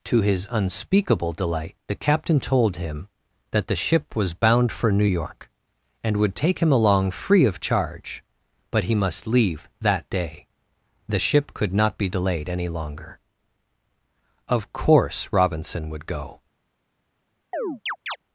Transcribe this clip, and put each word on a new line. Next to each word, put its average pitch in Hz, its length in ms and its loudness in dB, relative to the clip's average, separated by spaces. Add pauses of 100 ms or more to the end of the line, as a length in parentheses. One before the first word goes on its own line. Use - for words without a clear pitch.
To 117 160 2
his 98 300 0
unspeakable 104 800 0
delight 82 420 -4 (120)
the 104 80 -4
captain 156 440 0
told 113 380 0
him 80 300 -8 (440)
that 107 160 0
the 101 80 0
ship - 400 -2
was 95 180 0
bound 120 380 2
for 113 200 0
New 101 140 2
York - 460 -4 (520)
and 107 140 0
would 104 180 2
take - 260 -2
him 160 120 4
along 101 400 4
free 190 320 4
of 104 160 0
charge, 80 640 -4 (460)
but 110 140 0
he 110 100 0
must 98 320 0
leave 110 420 0 (120)
that 98 300 0
day. 87 380 -6 (600)
The 101 100 0
ship - 360 0
could 95 200 -4
not 107 240 0
be 98 100 -2
delayed 90 400 -2
any 90 200 -4
longer. 78 500 -8 (1300)
Of 117 240 -2
course - 600 2
Robinson 80 580 0
would 78 160 -10
go. 73 340 -8 (1900)